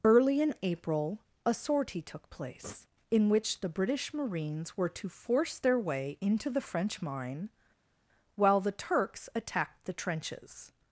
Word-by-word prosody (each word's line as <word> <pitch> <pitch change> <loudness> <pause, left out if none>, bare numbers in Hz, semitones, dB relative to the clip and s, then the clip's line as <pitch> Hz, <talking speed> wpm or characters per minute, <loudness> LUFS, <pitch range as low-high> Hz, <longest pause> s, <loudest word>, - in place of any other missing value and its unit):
Early 255 +6 +8
in 300 -4 +2
April 165 0 -1 0.3
a 235 - +5
sortie 275 - -1
took 145 -2 -14
place, - - -10 0.2
in 215 -2 +6
which 215 +1 +3
the 190 - -2
British 225 - -1
Marines 165 - -4
were 180 -3 +1
to 195 - -8
force 245 - 0
their 250 -1 +4
way 140 -7 -3
into 215 +7 +1
the 275 +1 +1
French 185 +4 -3
mine, 135 +5 -5 0.8
while 200 -1 +6
the 205 +1 0
Turks 355 - -1
attacked - - -2
the 185 - -4
trenches. 170 -3 -6
200 Hz, 150 wpm, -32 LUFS, 165-245 Hz, 0.8 s, Early